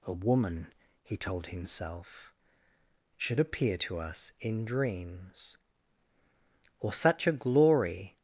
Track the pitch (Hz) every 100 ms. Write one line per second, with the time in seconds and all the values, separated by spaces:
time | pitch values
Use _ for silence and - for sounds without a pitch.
0 | - 90 104 127 101 82 82 _ _ _
1 | - 104 - 92 - 90 87 - 85 85
2 | 87 - - _ _ _ _ _ _ _
3 | _ _ - 120 156 - 123 90 - 85
4 | 80 85 - _ 113 110 113 127 131 92
5 | 87 90 92 - - - _ _ _ _
6 | _ _ _ _ _ _ _ _ 123 -
7 | 160 - 175 143 127 131 156 151 90 87
8 | 98 _